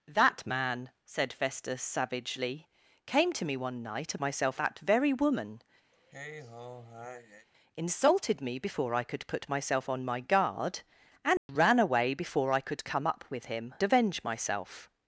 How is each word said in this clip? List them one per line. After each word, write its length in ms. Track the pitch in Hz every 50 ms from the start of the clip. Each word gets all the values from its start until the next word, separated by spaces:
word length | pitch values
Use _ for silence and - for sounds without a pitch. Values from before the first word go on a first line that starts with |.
| _
'That 400 | - 151 208 233 - - - -
man,' 440 | - 127 131 131 127 123 123 123 - _ _ _
said 260 | - - - 143 123
Festus 520 | - - 139 135 - - - - 127 123 -
savagely, 840 | - - 151 131 127 127 127 120 - - 127 127 123 131 156 - _ _ _ _ _ _ _ _
'came 260 | - - 277 339 359
to 140 | - - 202
me 100 | 151 135
one 280 | 127 127 127 123 120 113
night 320 | 113 107 120 160 - - 135
myself 400 | 139 143 135 - 147 131 -
that 240 | - 151 131 - -
very 320 | 156 180 208 247 277 294
woman; 500 | 269 240 285 302 269 151 107 104 110 120 _ _ _ _ _ _ _ _ _ _ 143 135 143 151 151 151 139 117 117 117 120 123 123 123 117 113 117 117 117 123 127 120 117 110 104 107 _ _ _ _ _ _ _
insulted 680 | - 165 175 - - - 285 349 392 - - 208 139
me 180 | 139 123 123 131
before 340 | - 202 - - 135 120 117
I 100 | 123 120
could 220 | - - 156 -
put 240 | - - - - -
myself 400 | 139 139 - - 139 135 - -
on 160 | 131 131 127
my 140 | 127 120 123
guard, 600 | 123 - 196 196 185 127 95 110 120 170 - - - _ _ _ _ _ _ _ _
and 320 | 277 359 370 _ - 139
ran 240 | 139 160 196 247 247
away 340 | 220 151 127 120 120 127 139
before 380 | - - - - 151 131 135
I 80 | 135 135
could 240 | - - 151 - -
come 240 | - - 139 143
up 160 | 165 - _ - _
with 160 | 139 120 -
him 280 | - 117 113 113 123 - -
avenge 400 | 190 202 254 247 233 202 165 -
myself. 680 | - 120 113 - - - 101 101 92 - - - - _ _ _ _